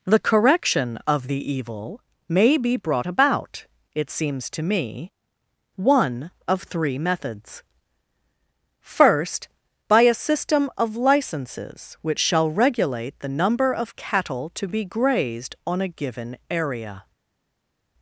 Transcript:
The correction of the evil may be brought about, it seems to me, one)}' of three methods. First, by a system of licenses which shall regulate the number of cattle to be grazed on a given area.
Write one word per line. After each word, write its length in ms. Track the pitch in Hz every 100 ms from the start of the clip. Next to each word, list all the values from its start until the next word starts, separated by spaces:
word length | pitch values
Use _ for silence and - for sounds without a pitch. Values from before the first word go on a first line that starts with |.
The 140 | - 214
correction 760 | - 214 240 349 - 156 123 113
of 220 | - 147 127
the 240 | 139 143
evil 500 | 135 117 107 110 214 _ _ -
may 300 | 170 226 302
be 180 | 240
brought 320 | 247 - 131
about, 640 | 165 185 277 143 95 - - _ _ 151
it 140 | 151
seems 380 | - 151 135 -
to 120 | -
me, 480 | 160 202 120 113 175 _ _ _ _ _ _
one)}' 560 | - 202 277 147 120 160 _ -
of 160 | 185
three 360 | - 170 156 131
methods. 680 | 170 180 131 104 - - _ _ _ _ _ _ _ _ _ _ _ _
First, 680 | - - 269 147 175 - - _ _ _ _
by 140 | 220
a 120 | 240
system 560 | 233 - 302 - 294 285 -
of 220 | 226 220
licenses 1000 | 262 285 - 147 127 - 101 - - -
which 180 | 160 151
shall 300 | - 165 160
regulate 680 | 160 262 233 160 120 120 _
the 100 | 139
number 440 | 139 190 240 262
of 220 | 240 233 -
cattle 540 | - 196 - 127 156
to 180 | - 190
be 160 | 214
grazed 720 | 190 220 262 240 127 117 131 - -
on 140 | 180
a 80 | 190
given 480 | - 139 123 117 123 _
area. 560 | 170 151 120 110 95 _ _ _ _ _ _ _ _ _ _